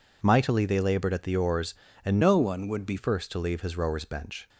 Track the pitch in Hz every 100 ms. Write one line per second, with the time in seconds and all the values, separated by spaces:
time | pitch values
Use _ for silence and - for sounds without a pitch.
0 | _ _ 101 123 135 113 101 98 95 95
1 | 95 92 95 92 87 85 82 - - -
2 | 98 101 170 196 107 92 98 107 98 95
3 | - 98 - 87 87 85 92 85 82 78
4 | 78 76 76 - -